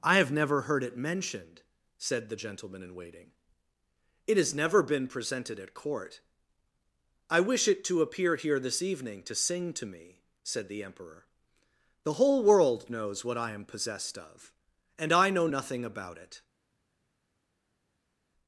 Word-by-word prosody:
'I 180 - +7
have 185 -8 +5
never 145 -1 +2
heard 140 -1 0
it 125 0 -8
mentioned,' 135 - -5 0.4
said - - -3
the 110 - -6
gentleman 100 -3 -11
in 90 0 -16
waiting. 85 -1 -17 0.9
'It 220 - +2
has 165 -4 +4
never 165 +8 +4
been 140 -2 -1
presented 125 -3 -6
at 95 - -16
court.' - - -8 1.1
'I 165 +1 +5
wish 245 +6 +3
it 390 -1 +3
to 175 -2 +2
appear 170 +1 +1
here 150 -3 0
this 130 +2 -1
evening 125 - -5
to - - -10
sing 175 -1 0
to 125 - -6
me,' 90 -2 -18 0.2
said - - -5
the 105 +1 -9
emperor. 95 -2 -18 0.8
'The 155 - -1
whole 265 - +4
world 200 - +6
knows 105 -3 -6
what 120 0 -4
I 115 -1 -4
am 105 -1 -12
possessed - - -6
of, - - -19 0.4
and 160 0 -3
I 185 +3 +8
know 175 -4 +2
nothing 135 -5 -3
about 95 -6 -11
it!' - - -19
135 Hz, 155 wpm, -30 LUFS, 105-170 Hz, 1.1 s, I